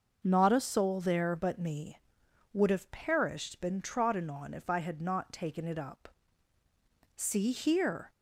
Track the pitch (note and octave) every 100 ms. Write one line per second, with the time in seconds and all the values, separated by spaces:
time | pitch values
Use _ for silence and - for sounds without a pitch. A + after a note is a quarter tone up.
0 | _ _ F#3 F#3 G3 B3 - A3 F#3+ F#3+
1 | F3+ F3 E3+ E3+ F#3 - E3+ D3 D3+ -
2 | _ _ _ _ _ G3 G3+ F#3+ - -
3 | - D#4+ F#3+ - - - F3+ F#3+ - B3+
4 | A3+ G3+ E3 C#3+ C#3+ C#3 - F3 E3 D#3
5 | D#3+ F#3 - - D#3+ D#3 D#3+ D#3+ C3 -
6 | - _ _ _ _ _ _ _ _ _
7 | _ - - G#3 G#3+ B3 D4+ E4+ D#4 E3
8 | - _